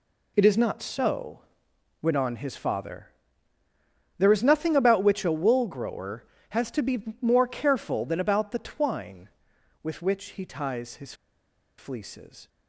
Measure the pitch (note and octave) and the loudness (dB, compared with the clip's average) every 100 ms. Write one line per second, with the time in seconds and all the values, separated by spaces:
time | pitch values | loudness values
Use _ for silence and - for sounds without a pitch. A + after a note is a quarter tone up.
0 | _ _ _ - G3+ G3 A#3 - - - | _ _ _ 4 6 6 0 -2 -8 -2
1 | B3 A#2 D2+ - _ _ _ _ _ _ | -2 -2 -6 -14 _ _ _ _ _ _
2 | D#3+ C#3+ B2+ A#2 C3+ - C3+ G2 F#2+ F#2 | 0 0 -2 -4 -8 -4 -2 -2 -4 -12
3 | G2 _ _ _ _ _ _ _ _ _ | -16 _ _ _ _ _ _ _ _ _
4 | _ - G3 G#3 B3 D4 E4 D4+ A#3+ G#3 | _ 2 4 4 4 4 4 4 4 4
5 | G3+ G3 F3+ D#3 F#3+ B3+ A3+ C#3 G#2+ - | 4 2 0 2 2 2 0 -4 -6 -6
6 | F#2+ A2+ _ _ _ A3+ B3 - B3 B3 | -8 -8 _ _ _ -4 -2 -2 -2 -4
7 | A3 - A#3 B3 B3 - D4 C4+ - A#2+ | -6 -4 2 4 2 0 2 2 0 -2
8 | B2 D#3+ F#3 G3+ G#3 A#3 - - C#4+ D3 | -2 -2 0 0 -2 -8 -10 -2 -2 -2
9 | F#2+ F#2 G2+ _ _ _ _ _ D#3 D3+ | -8 -16 -20 _ _ _ _ _ -8 -4
10 | F3 F#3+ - - - C3+ C#3+ B2 A#2+ - | -4 -4 -8 -12 -12 -6 -6 -6 -8 -14
11 | C3+ - _ _ _ _ _ _ - B2 | -16 -18 _ _ _ _ _ _ -10 -10
12 | G2+ G#2 F2 - - _ | -10 -18 -20 -20 -20 _